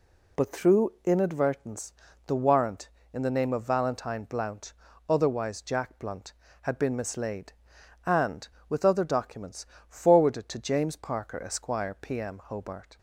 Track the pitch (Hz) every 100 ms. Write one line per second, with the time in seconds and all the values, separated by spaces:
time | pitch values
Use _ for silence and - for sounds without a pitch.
0 | _ _ _ - 131 - 175 202 226 _
1 | - 180 190 151 139 135 117 107 - _
2 | - _ - 135 131 139 117 95 - _
3 | _ 127 131 131 127 123 120 127 127 123
4 | 123 113 104 123 107 104 - _ - -
5 | - 156 147 120 110 101 - 127 123 -
6 | 107 95 - _ _ _ - 131 139 123
7 | 120 - 113 101 - _ _ - - -
8 | - 175 123 78 - _ _ 151 190 190
9 | 165 131 - 120 95 - - - _ -
10 | 170 175 151 127 - 117 - 139 151 -
11 | - 117 107 - - - - 117 98 98
12 | - 123 104 98 - 104 98 95 - -